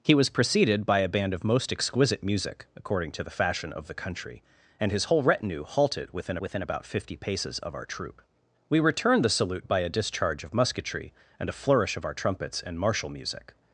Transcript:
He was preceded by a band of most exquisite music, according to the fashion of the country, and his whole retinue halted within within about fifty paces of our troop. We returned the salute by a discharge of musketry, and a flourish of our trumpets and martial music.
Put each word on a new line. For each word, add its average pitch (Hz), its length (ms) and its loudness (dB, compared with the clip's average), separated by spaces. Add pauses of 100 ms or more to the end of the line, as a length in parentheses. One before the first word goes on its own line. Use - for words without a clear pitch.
He 151 120 8
was 139 140 6
preceded 120 560 4
by 101 140 4
a 95 100 2
band 98 220 0
of 90 120 -4
most 117 280 2
exquisite - 520 0
music, - 420 -4 (100)
according 87 380 -4
to 85 100 -8
the 80 60 -8
fashion 90 420 -2
of - 140 -10
the - 80 -14
country, - 480 -10 (380)
and 104 120 0
his 98 140 0
whole 165 160 4
retinue 104 420 0
halted - 480 0
within 90 260 -4
within 95 240 -4
about 85 240 -6
fifty - 300 -6
paces 92 440 -6
of 78 160 -10
our 64 100 -8
troop. - 380 -12 (440)
We 156 120 4
returned 160 440 4
the 113 60 4
salute 90 380 -2
by 98 140 2
a 87 80 -2
discharge 85 540 -2
of - 100 -12
musketry, 85 600 -2 (260)
and - 80 -4
a - 60 -4
flourish 127 420 2
of - 100 -8
our 76 100 -4
trumpets - 480 -4
and 85 160 -8
martial 95 320 0
music. - 440 -12 (180)